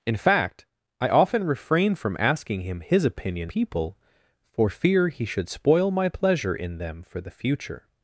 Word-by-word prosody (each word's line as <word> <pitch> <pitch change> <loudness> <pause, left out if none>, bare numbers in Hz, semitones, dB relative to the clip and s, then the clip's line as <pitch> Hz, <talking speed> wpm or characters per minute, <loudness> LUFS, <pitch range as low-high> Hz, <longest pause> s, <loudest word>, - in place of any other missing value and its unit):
In 115 -2 -1
fact, - - +2 0.4
I - - +1
often 215 +3 +4
refrain 170 +6 +1
from 110 - -5
asking 115 -10 0
him 90 -1 -7
his 180 - +2
opinion 85 -3 -4
people, 215 - -3 0.5
for 110 -2 +2
fear 180 - +3
he 130 -7 -6
should 95 -4 -4
spoil 170 - +3
my 190 -1 +1
pleasure 180 - 0
in 85 -1 -8
them 85 -1 -9
for 90 0 -10
the 95 +1 -13
future." 130 +9 -5
120 Hz, 170 wpm, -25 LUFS, -, 0.5 s, often